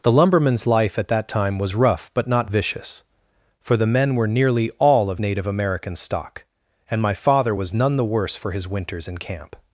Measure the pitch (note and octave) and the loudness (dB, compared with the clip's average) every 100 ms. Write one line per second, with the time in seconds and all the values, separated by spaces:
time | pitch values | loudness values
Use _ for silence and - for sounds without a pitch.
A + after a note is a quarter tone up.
0 | - B2+ F3+ F3+ D3 A#2+ A#2+ A2+ A2 - | 4 4 6 4 4 2 2 2 2 -2
1 | G2+ A2 - A2 G2 G2 G2 G#2 B2+ F2 | -2 -2 0 -2 0 0 -2 2 2 2
2 | - - B2 B2 A2+ G#2+ - - - - | -2 -4 0 -2 0 -2 -2 -6 -8 -10
3 | _ _ _ _ _ _ - A#2 A2 B2 | _ _ _ _ _ _ -2 0 2 2
4 | C#3 B2 A2 A#2 C3+ A#2 A2+ - D3 C3 | 2 0 0 2 2 2 -2 2 4 4
5 | G2+ F#2+ G#2 G2 G2 G2+ G2+ F#2 - F2 | 2 -2 -2 -2 -4 -2 -2 -4 -6 -8
6 | - F2 - - _ _ _ _ _ A2+ | -6 -6 -8 -18 _ _ _ _ _ -2
7 | G#2+ G2+ - C#3 A#2 G2+ F#2 A2 C3+ C#3 | -2 0 2 2 2 -2 -2 0 0 0
8 | A2+ A2 F#2 - G#2 F#2 F2+ G2 F2+ F2 | 0 0 -2 -4 -6 -6 -4 -6 -6 -8
9 | F2 F2 - E2+ D2 - _ | -8 -10 -10 -12 -12 -20 _